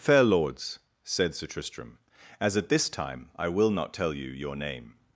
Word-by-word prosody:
Fair 140 Hz, -3 st, +8 dB
lords, 115 Hz, -, +2 dB, 0.2 s
said -, -, +1 dB
Sir -, -, -6 dB
Tristram, -, -, -10 dB, 0.4 s
as 105 Hz, 0 st, +2 dB
at 105 Hz, -, 0 dB
this 155 Hz, +1 st, +4 dB
time 65 Hz, -, -7 dB
I 85 Hz, 0 st, -2 dB
will 105 Hz, +5 st, +4 dB
not 100 Hz, -3 st, -2 dB
tell 75 Hz, -, -1 dB
you 65 Hz, -2 st, -8 dB
your 70 Hz, +2 st, -7 dB
name. 70 Hz, -3 st, -7 dB
85 Hz, 185 wpm, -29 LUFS, 70-110 Hz, 0.4 s, Fair